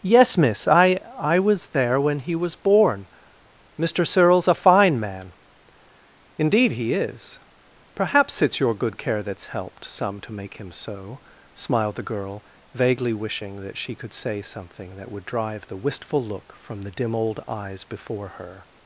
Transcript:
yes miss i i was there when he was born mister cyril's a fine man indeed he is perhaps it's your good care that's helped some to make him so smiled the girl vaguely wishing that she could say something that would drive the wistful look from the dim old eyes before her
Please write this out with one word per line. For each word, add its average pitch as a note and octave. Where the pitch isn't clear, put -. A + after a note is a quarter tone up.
yes A3+
miss B2+
i F3+
i D#3+
was F#3+
there C3
when D3
he E3
was E3+
born F3+
mister E3
cyril's F3+
a F3
fine F#3
man F#2+
indeed F#3
he A#2
is D3+
perhaps -
it's -
your A#2+
good G#2+
care A2
that's G2
helped -
some G2+
to -
make G2+
him F#2+
so G2+
smiled A2
the A2+
girl G2+
vaguely B2
wishing G2+
that G2
she -
could G#2+
say G#2
something F#2+
that G2
would G2+
drive A2
the G2+
wistful C3+
look G#2
from G#2
the G2
dim A2+
old A2+
eyes G2+
before G2+
her F#2